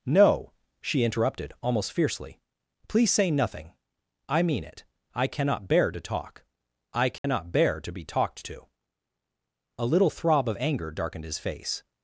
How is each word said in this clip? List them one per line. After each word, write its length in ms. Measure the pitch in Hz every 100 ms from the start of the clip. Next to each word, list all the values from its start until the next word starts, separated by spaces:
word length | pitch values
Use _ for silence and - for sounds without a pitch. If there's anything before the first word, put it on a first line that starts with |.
"No!" 480 | - 170 190 90 - _ _ _
she 220 | - 143
interrupted, 500 | 117 113 117 - 76 -
almost 320 | 123 120 -
fiercely. 460 | - 151 - 71 - _ _ _ _ -
"Please 240 | 220 240
say 180 | - 185
nothing. 460 | 147 113 - - _ _ _ _ _ -
I 140 | 151
mean 220 | 175 123
it. 200 | 82 - _ _ _
I 140 | 120 131
cannot 400 | - 143 123 98
bear 240 | 170 107
to 100 | 82
talk! 440 | - 98 78 - _ _ _ _ _
I 160 | 117 127
cannot 420 | - 139 120 85
bear 300 | 135 156 80
to 120 | 76
be 120 | 90
talked 420 | 76 135 113 -
to!" 240 | - - - _ _ _ _ _ _ _ _ _ _ -
A 80 | 120
little 240 | 170 185
throb 400 | - 165 151 120
of 80 | 101
anger 340 | 139 131 80
darkened 320 | 80 82 85
his 160 | 80 78
face. 460 | - 76 - - _ _